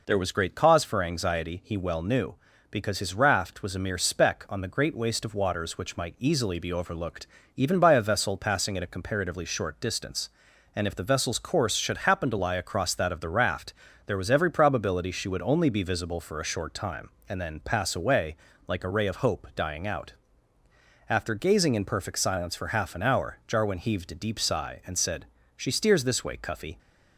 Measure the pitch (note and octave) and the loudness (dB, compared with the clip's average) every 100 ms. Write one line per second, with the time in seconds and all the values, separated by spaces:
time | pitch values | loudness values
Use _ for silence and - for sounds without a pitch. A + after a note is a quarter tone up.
0 | - G#2 F#2 - F#2 - D#3 D#3+ - G#2 | 0 0 2 0 -2 4 6 6 4 -2
1 | E2+ E2+ F#2+ E2+ E2 F2 - G2+ F2 E2 | -2 -2 -2 -2 -4 -8 -4 -4 -2 -2
2 | F2 B2+ F2 - _ _ _ G#2+ G#2+ F#2+ | 0 0 0 -6 _ _ _ -4 -4 -4
3 | F#2 G2 C#3+ A2 F2+ - G#2 F#2+ F#2+ F2+ | -4 2 4 4 0 -8 -6 -4 -4 0
4 | - - C#3+ - - G2+ F#2 - D3+ A#2 | -2 4 2 2 -8 -6 -4 0 0 0
5 | A#2 A2+ A2+ G#2 F#2+ F2 E2 - F2+ - | -2 -2 -4 0 0 0 -6 -6 -8 -6
6 | E2+ - C3 D#3 G#2+ F2 F2 F2 F2 E2 | -8 -2 0 2 0 -2 -2 -4 -4 -6
7 | E2 - - - _ - C3+ F#3 E3+ C3+ | -8 -8 -18 -20 _ -4 0 6 8 8
8 | G#2 G2+ - G2 G#2+ F#2+ - F#2+ F2 F#2 | 6 0 0 -2 -2 -2 -2 -4 -6 -8
9 | - G#2+ F2+ F2 E2 - E2+ - A#2 - | -4 -2 -2 -4 -6 -4 -6 -4 -4 -4
10 | - - - _ _ _ _ - G2+ - | -6 -8 -8 _ _ _ _ -4 -2 -2
11 | G2 C3+ - A2 - F3 A2 - - G2+ | 0 0 2 -4 0 2 2 0 -2 0
12 | - F#3+ C#3+ G#2+ F2+ F2+ - G2+ F2+ - | 2 2 0 0 0 -2 -2 -2 -2 0
13 | F2+ E2 E2 F#2+ A2+ C#2+ - - - - | -2 -2 -2 0 0 -2 -10 -20 -20 -20
14 | - G2 F#2 C#3+ F3 - D3 C3 G2+ F2+ | -6 -4 2 4 4 4 4 4 0 0
15 | F2+ - G2+ F#2 F2+ D#3+ D#3+ G#2 F2+ F2 | -2 -4 -4 -2 2 4 4 2 0 -2
16 | F2 E2+ - D#2 D#2 - D2+ - G2+ C#2 | -2 -6 -6 -8 -4 -4 -6 -6 -6 -6
17 | - _ - F#2+ E2+ D#2 - A2 F2+ - | -12 _ -10 -6 -6 -8 -2 -2 0 -2
18 | F#2 B2+ D#2 D#2 - _ - F2+ F#2 G2+ | 2 2 0 -10 -20 _ -6 -4 -2 0
19 | G2+ - B2+ F2+ - - D#2+ D2+ G2+ E2+ | 0 0 0 -2 -8 -4 -4 -4 -6 -6
20 | - - _ _ _ _ _ _ _ _ | -8 -20 _ _ _ _ _ _ _ _
21 | - A2 - G#2+ F3+ G#3+ E3+ A2 G2 G#2 | 0 0 0 0 4 6 6 2 2 -2
22 | G2+ - G#2+ F#2 F2 - - A2 F2 E2+ | -2 -2 0 0 -4 -6 -2 -2 -2 -2
23 | A2+ A#2+ B1 - - A2+ G#2+ F2+ A2+ G2+ | 2 2 0 -10 -2 0 2 0 0 -2
24 | E2+ D#2 G#2+ G#2 - E2+ C2+ B1+ - F2+ | -4 -6 -6 -2 -2 -2 -4 -10 -6 -2
25 | - D#2 - _ _ - - - G#3+ F#3 | -2 -2 -10 _ _ -6 -4 2 6 6
26 | B2+ A#2 - B1+ - - D#2 - _ _ | 4 -2 -4 -8 -8 -6 -8 -12 _ _
27 | _ | _